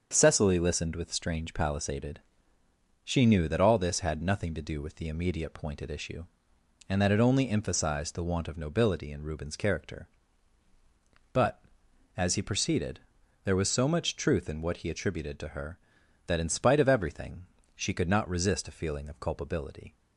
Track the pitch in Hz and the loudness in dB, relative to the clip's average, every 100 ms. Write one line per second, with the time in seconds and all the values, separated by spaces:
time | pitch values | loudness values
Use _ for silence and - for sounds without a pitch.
0 | _ - 151 - 101 90 87 - 82 82 | _ 6 6 6 4 6 2 0 -4 -4
1 | 82 - 87 80 80 - 76 73 - 69 | -6 -6 -4 -4 -6 -2 -2 -2 -6 -6
2 | 76 - _ _ _ _ _ _ _ _ | -8 -12 _ _ _ _ _ _ _ _
3 | - 143 117 101 78 80 98 113 90 - | -2 4 6 6 4 4 6 6 2 0
4 | 87 76 85 98 85 80 73 76 73 - | -2 -2 -2 -2 -2 -6 -6 -6 -6 -8
5 | 80 78 87 80 78 - 78 73 71 73 | -8 -2 -2 -2 -6 -8 -10 -8 -8 -8
6 | - - 82 _ _ _ _ _ - 98 | -8 -12 -12 _ _ _ _ _ -2 2
7 | 101 104 123 135 135 107 107 87 80 73 | 4 6 6 4 2 0 0 -2 0 -2
8 | 78 - 85 85 80 80 78 92 117 82 | -4 -6 -4 -4 -4 -8 -4 0 0 0
9 | 73 73 76 76 71 - 104 85 - - | -6 -10 -8 -8 -10 -4 -2 -2 -4 -16
10 | - _ _ _ _ _ _ _ _ _ | -16 _ _ _ _ _ _ _ _ _
11 | _ _ _ 127 110 - _ _ _ _ | _ _ _ 0 0 -2 _ _ _ _
12 | _ - 90 101 95 101 - 147 67 65 | _ -2 -2 -2 -2 -2 0 0 -2 -8
13 | _ _ _ _ - 95 98 - 131 170 | _ _ _ _ 0 2 2 2 2 0
14 | - - - 139 - 78 82 - 85 78 | -2 -2 0 0 0 -4 -4 -4 -6 -4
15 | 104 82 73 71 76 73 73 85 _ _ | -4 -4 -8 -10 -10 -8 -10 -12 _ _
16 | _ _ - 85 82 - 120 143 131 127 | _ _ -2 -2 0 2 4 6 6 4
17 | 80 - 64 76 92 _ _ - - 92 | 2 -6 -12 -12 -18 _ _ -8 -6 -2
18 | 87 104 85 90 95 87 - - 82 73 | 2 0 0 -2 0 0 -4 -6 -6 -6
19 | 73 - - 78 78 85 69 - - _ | -8 -8 -6 -6 -6 -6 -6 -14 -20 _
20 | _ | _